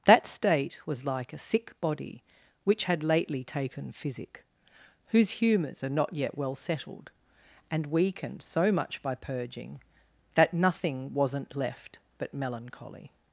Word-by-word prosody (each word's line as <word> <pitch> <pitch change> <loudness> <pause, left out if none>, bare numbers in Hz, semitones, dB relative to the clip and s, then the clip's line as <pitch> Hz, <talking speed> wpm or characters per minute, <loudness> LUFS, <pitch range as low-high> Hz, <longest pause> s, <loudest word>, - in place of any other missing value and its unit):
That - - +11
state 145 -4 +1
was 140 -3 -5
like 130 -2 -3
a - - -10
sick 225 +1 -2
body 155 -3 -4 0.4
which 205 +2 +3
had 175 -3 +1
lately 155 -4 +2
taken 140 0 -5
physic, 145 -5 -9 0.6
whose 225 -2 +6
humours 215 - +2
are 135 - -1
not 150 +4 +1
yet 145 -2 -3
well 135 -2 -2
settled, 160 -1 -6 0.6
and 155 -1 -1
weakened 175 +5 0
so 175 +6 +2
much 180 - -1
by 135 -2 -2
purging, 120 - -8 0.5
that 160 +2 +7
nothing 170 -6 +1
wasn't 140 -1 -1
left 135 -3 -5 0.2
but - - -7
melancholy. 125 -3 -8
145 Hz, 140 wpm, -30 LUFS, 135-170 Hz, 0.6 s, That